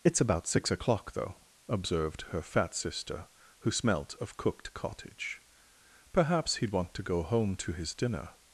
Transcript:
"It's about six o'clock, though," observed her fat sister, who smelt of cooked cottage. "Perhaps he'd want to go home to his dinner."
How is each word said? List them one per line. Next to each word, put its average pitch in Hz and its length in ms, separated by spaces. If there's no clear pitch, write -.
"It's - 180
about 98 260
six - 240
o'clock, - 400
though," - 240
observed 85 600
her 85 120
fat 90 320
sister, - 560
who - 100
smelt 90 480
of - 200
cooked - 340
cottage. - 720
"Perhaps 165 440
he'd 107 140
want 90 220
to 101 100
go 87 180
home 101 360
to - 160
his 82 200
dinner." 104 360